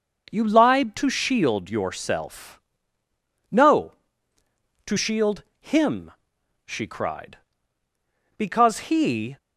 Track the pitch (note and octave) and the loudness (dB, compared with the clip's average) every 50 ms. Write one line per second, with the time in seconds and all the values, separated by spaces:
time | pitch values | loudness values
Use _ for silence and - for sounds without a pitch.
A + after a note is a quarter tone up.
0 | _ _ _ _ _ - - G3+ A#3 G#3+ G3+ A3+ A3+ B3 C4 C4+ C#4 A3 - - | _ _ _ _ _ -8 -4 -4 -2 4 6 6 6 6 4 2 0 -4 -4 -4
1 | - C4+ - - - - C4+ A#3+ E3+ B2+ G#2+ G2+ F2 E2+ G#2+ A2 F#2 F2+ - - | -4 -4 -2 -4 -4 -2 0 0 2 0 0 -2 -4 -4 -4 -2 -2 -4 -6 -8
2 | - - G2+ E2 D#2 - - - - - - _ _ _ _ _ _ _ _ _ | -4 -4 -4 -4 -4 -10 -14 -20 -20 -20 -20 _ _ _ _ _ _ _ _ _
3 | _ _ _ _ _ _ _ _ _ _ E3+ A3 C#4+ D4+ B3 A#2+ E2 D#2 _ _ | _ _ _ _ _ _ _ _ _ _ 2 4 6 6 6 2 0 -6 _ _
4 | _ _ _ _ _ _ _ _ _ _ _ _ _ _ _ _ _ - G#3+ F#3+ | _ _ _ _ _ _ _ _ _ _ _ _ _ _ _ _ _ -6 -4 -4
5 | - - A3 A3 G#3+ G#3 G#3 - _ _ _ _ _ - - D#4+ D#4 B3+ B2+ F#2+ | -2 -2 -2 0 0 -2 -2 -4 _ _ _ _ _ 0 0 2 2 2 -2 -6
6 | E2 D#2+ - _ _ _ _ _ _ _ _ _ _ - - - A2+ - - - | -10 -16 -20 _ _ _ _ _ _ _ _ _ _ -14 -10 -10 -10 -10 -6 -6
7 | A2 E2+ D2+ D2+ - - - _ _ _ _ _ _ _ _ _ _ _ _ _ | -6 -6 -6 -8 -14 -18 -20 _ _ _ _ _ _ _ _ _ _ _ _ _
8 | _ _ _ _ _ _ _ _ A3 F#3 - A3 A#3+ A#3 - - - - D#4+ D#4+ | _ _ _ _ _ _ _ _ -8 -4 2 4 4 4 2 -2 -6 -2 -2 0
9 | D4+ E3 B2 A2 G#2+ A#2+ C#3 _ _ _ _ | 0 0 -2 -4 -6 -8 -12 _ _ _ _